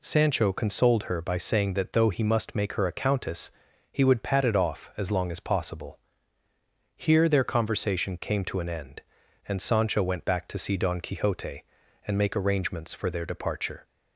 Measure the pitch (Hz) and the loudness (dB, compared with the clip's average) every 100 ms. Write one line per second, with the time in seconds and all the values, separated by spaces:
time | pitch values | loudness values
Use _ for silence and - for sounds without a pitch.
0 | - 151 151 - 104 92 107 - 123 117 | 2 2 2 2 0 2 0 4 4 4
1 | - 87 82 90 - 110 101 92 92 117 | 0 -4 -2 0 2 2 0 -2 0 2
2 | 113 98 107 110 - 107 101 - 92 - | 2 2 0 0 0 -4 -2 0 -2 0
3 | 131 139 - 85 - _ _ _ _ - | -2 -2 -2 -2 -4 _ _ _ _ 0
4 | 131 120 - 139 131 101 85 73 - - | 2 2 2 0 2 2 0 -4 -12 -6
5 | 92 98 90 85 - 95 - 80 73 - | -2 0 -2 -6 -2 -2 -2 -6 -12 -14
6 | _ _ _ _ _ _ _ _ _ _ | _ _ _ _ _ _ _ _ _ _
7 | - 156 165 143 127 120 107 107 - 92 | 2 4 6 4 4 0 2 0 0 0
8 | - 90 - 104 95 95 85 82 69 71 | -2 -6 -2 -2 0 -4 -4 -6 -8 -16
9 | _ _ _ _ - 98 - 113 110 - | _ _ _ _ -6 0 2 2 2 0
10 | 92 90 - 90 - 98 - 95 92 90 | 0 -2 -2 -2 -2 -2 0 0 0 -2
11 | - 98 104 95 80 71 _ _ _ _ | -6 -2 -2 -2 -6 -10 _ _ _ _
12 | - 101 104 104 98 98 90 87 80 - | -4 0 0 0 0 0 -2 -6 -6 -4
13 | 95 85 85 87 85 78 - 76 _ _ | -4 -4 -6 -4 -4 -4 -8 -10 _ _
14 | _ | _